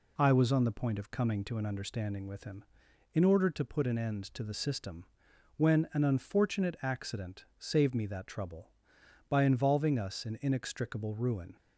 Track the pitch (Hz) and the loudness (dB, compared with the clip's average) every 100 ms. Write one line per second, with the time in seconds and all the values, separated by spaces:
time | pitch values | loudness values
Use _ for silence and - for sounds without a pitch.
0 | _ - 139 127 120 135 120 - 123 104 | _ 2 4 6 4 4 2 0 -4 -4
1 | 101 - 117 104 101 113 107 98 98 120 | -6 -2 0 0 -4 -4 -4 -4 -6 -6
2 | 104 101 98 98 - 98 - _ _ _ | -4 -6 -8 -10 -12 -14 -18 _ _ _
3 | _ 160 185 196 185 - 139 - 127 113 | _ 2 4 6 2 0 -4 -2 0 0
4 | 113 104 98 - 107 104 - 135 98 82 | -2 -4 -8 -8 -8 -4 -4 -6 -8 -12
5 | - _ _ _ _ - 156 156 160 151 | -16 _ _ _ _ 2 4 4 2 2
6 | 147 135 - 202 202 - 180 156 135 127 | 2 2 0 0 2 0 -2 -2 -4 -4
7 | - 101 90 92 _ _ - 156 143 123 | -6 -8 -8 -12 _ _ 0 2 2 2
8 | 104 95 - - 90 80 - _ _ _ | -4 -6 -8 -8 -8 -10 -18 _ _ _
9 | - - _ 139 139 127 139 143 156 131 | -20 -20 _ 2 4 4 4 2 2 0
10 | 98 - 113 110 139 131 - - 123 107 | -2 -6 -8 -4 -2 -2 -4 -8 -6 -4
11 | 107 107 123 104 87 - _ | -6 -2 -2 -2 -6 -16 _